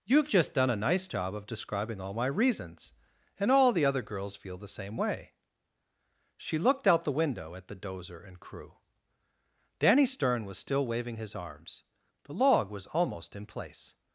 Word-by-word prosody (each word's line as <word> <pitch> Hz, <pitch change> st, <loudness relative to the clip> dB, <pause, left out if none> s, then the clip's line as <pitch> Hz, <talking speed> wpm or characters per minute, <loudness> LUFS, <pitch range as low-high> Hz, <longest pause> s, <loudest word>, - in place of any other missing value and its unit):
You've 285 Hz, +8 st, +4 dB
just 175 Hz, -, +3 dB
done 130 Hz, -2 st, +4 dB
a -, -, 0 dB
nice 175 Hz, -, +1 dB
job 95 Hz, -, -4 dB
of 105 Hz, -1 st, -8 dB
describing 105 Hz, -1 st, -5 dB
all 95 Hz, +1 st, -7 dB
my 120 Hz, +3 st, -1 dB
reasons. 85 Hz, -, -1 dB, 0.5 s
And 205 Hz, +6 st, +3 dB
all 265 Hz, -2 st, +7 dB
the 165 Hz, -9 st, +2 dB
other 135 Hz, -2 st, +2 dB
girls 100 Hz, -2 st, -6 dB
feel 95 Hz, -2 st, -11 dB
the 100 Hz, +1 st, -12 dB
same 100 Hz, +4 st, -5 dB
way." -, -, -2 dB, 1.1 s
She 155 Hz, -, -3 dB
looked 265 Hz, -, +2 dB
out 170 Hz, -3 st, +5 dB
the 150 Hz, +2 st, 0 dB
window 90 Hz, -, -3 dB
at 95 Hz, 0 st, -13 dB
the 100 Hz, -, -10 dB
'dozer 95 Hz, -2 st, -10 dB
and 90 Hz, -2 st, -16 dB
crew. -, -, -14 dB, 1.0 s
Danny 280 Hz, +1 st, +7 dB
Stern 125 Hz, -, 0 dB
was 100 Hz, -1 st, -6 dB
still 140 Hz, -2 st, 0 dB
waving 115 Hz, 0 st, -4 dB
his 110 Hz, -2 st, -6 dB
arms; 85 Hz, -1 st, -8 dB, 0.4 s
the 145 Hz, -, -12 dB
log 255 Hz, -, +4 dB
was 100 Hz, -2 st, -8 dB
almost 155 Hz, -, -2 dB
in 105 Hz, -, -9 dB
place. -, -, -11 dB
115 Hz, 180 wpm, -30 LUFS, -, 1.1 s, all